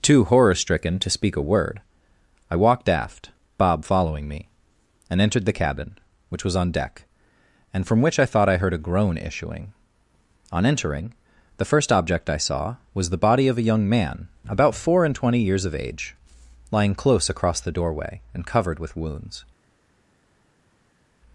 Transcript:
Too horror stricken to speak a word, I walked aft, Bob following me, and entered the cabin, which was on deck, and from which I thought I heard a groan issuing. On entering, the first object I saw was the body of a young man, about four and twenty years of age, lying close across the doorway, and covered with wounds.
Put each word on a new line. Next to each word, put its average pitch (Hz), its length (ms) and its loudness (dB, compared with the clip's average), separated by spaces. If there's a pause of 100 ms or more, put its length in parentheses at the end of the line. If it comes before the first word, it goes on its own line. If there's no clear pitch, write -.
Too 143 220 6
horror 117 320 6
stricken 85 420 -2
to 92 140 -4
speak - 240 -2
a 73 80 -2
word, 87 360 -2 (720)
I 85 60 -4
walked 110 340 2
aft, 76 400 -4 (300)
Bob 85 260 2
following 78 420 0
me, 73 220 -12 (640)
and 90 100 2
entered 104 240 0
the 101 80 0
cabin, 73 420 -4 (340)
which 87 140 -8
was 90 120 -2
on 90 160 0
deck, - 340 -6 (680)
and 92 140 -4
from 113 160 2
which 156 160 2
I 139 80 4
thought 101 240 2
I 92 80 4
heard 92 160 0
a 85 60 -4
groan 87 360 0
issuing. 82 580 -10 (760)
On 87 140 0
entering, 104 480 -2 (440)
the 117 80 -2
first 147 260 2
object 87 400 0
I 76 60 -2
saw 78 400 -4 (180)
was 92 160 -2
the 90 60 -2
body 123 300 4
of 123 120 0
a 113 80 0
young 110 200 2
man, 98 400 -2 (220)
about 117 240 2
four 175 320 2
and 147 80 0
twenty 120 260 0
years 95 260 2
of 78 100 -4
age, - 400 -8 (560)
lying 101 240 2
close - 340 2
across 87 300 -2
the 90 120 -6
doorway, 80 500 -6 (120)
and 87 100 -8
covered 87 360 -2
with 80 160 -10
wounds. 80 500 -10 (1900)